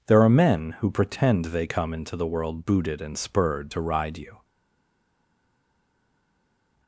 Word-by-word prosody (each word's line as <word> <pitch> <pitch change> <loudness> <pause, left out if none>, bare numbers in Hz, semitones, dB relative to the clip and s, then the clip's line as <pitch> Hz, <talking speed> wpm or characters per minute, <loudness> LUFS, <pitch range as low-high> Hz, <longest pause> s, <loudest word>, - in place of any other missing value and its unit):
There 110 0 +8
are 110 - +7
men 105 - +4
who 105 -2 0
pretend 100 0 +1
they 85 0 -4
come 80 -1 -4
into 80 +1 -9
the 85 -1 -3
world 80 +1 -5
booted 80 -7 0
and 75 -2 -10
spurred 70 +1 -2
to 85 - -4
ride 80 -1 -3
you. 75 - -17
80 Hz, 140 wpm, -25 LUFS, 80-100 Hz, -, There